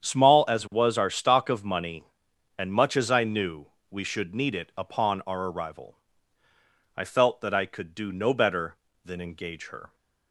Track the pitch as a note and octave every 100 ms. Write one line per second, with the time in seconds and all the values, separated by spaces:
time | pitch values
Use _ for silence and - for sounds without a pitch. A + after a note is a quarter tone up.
0 | - C3+ C3+ D3+ - A2+ G#2 G#2+ A#2+ A2+
1 | F#2+ - - B2+ - A#2 G2+ F2+ E2+ D#2+
2 | _ _ _ _ _ - F#2+ G2+ C3+ C#3
3 | A#2 B2+ A2+ G#2+ F#2 D#2+ D2 _ _ G2
4 | F#2+ A2 F2+ G#2+ C#3 F#2+ D#2+ - F#2 -
5 | G#2+ G2 F#2+ F#2 F#2 E2+ D#2+ D2+ A1 _
6 | _ _ _ _ _ _ _ _ _ -
7 | F#2 B2+ B2 - G#2+ G2 F#2+ - E2+ E2+
8 | G#2 F#2 A2 B2+ G#2+ F2 E2 - _ _
9 | G2 F2+ F2 E2 F2 E2 - - - _
10 | _ _ _